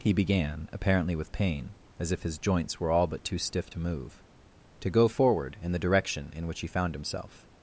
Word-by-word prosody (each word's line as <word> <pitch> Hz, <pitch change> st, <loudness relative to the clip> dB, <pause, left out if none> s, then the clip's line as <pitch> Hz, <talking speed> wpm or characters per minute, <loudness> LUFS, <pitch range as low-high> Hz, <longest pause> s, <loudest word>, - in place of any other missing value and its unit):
He 105 Hz, -, +5 dB
began, 85 Hz, -7 st, +1 dB
apparently 95 Hz, -4 st, +2 dB
with 80 Hz, 0 st, -6 dB
pain, 80 Hz, -, -2 dB, 0.2 s
as 85 Hz, 0 st, -2 dB
if 90 Hz, -, -2 dB
his 80 Hz, -2 st, -4 dB
joints 90 Hz, -5 st, 0 dB
were 85 Hz, -, -1 dB
all 85 Hz, +2 st, +6 dB
but 80 Hz, -1 st, -7 dB
too -, -, -2 dB
stiff -, -, -2 dB
to -, -, -9 dB
move, 85 Hz, -5 st, -6 dB, 0.6 s
to -, -, -3 dB
go 115 Hz, 0 st, +7 dB
forward 115 Hz, -, +3 dB
in 85 Hz, +1 st, -3 dB
the 90 Hz, -, 0 dB
direction 90 Hz, -5 st, +2 dB
in 85 Hz, +1 st, -6 dB
which 80 Hz, -, -5 dB
he 85 Hz, -, -5 dB
found 90 Hz, -4 st, -1 dB
himself. 75 Hz, +2 st, -8 dB
85 Hz, 215 wpm, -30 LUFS, 80-95 Hz, 0.6 s, go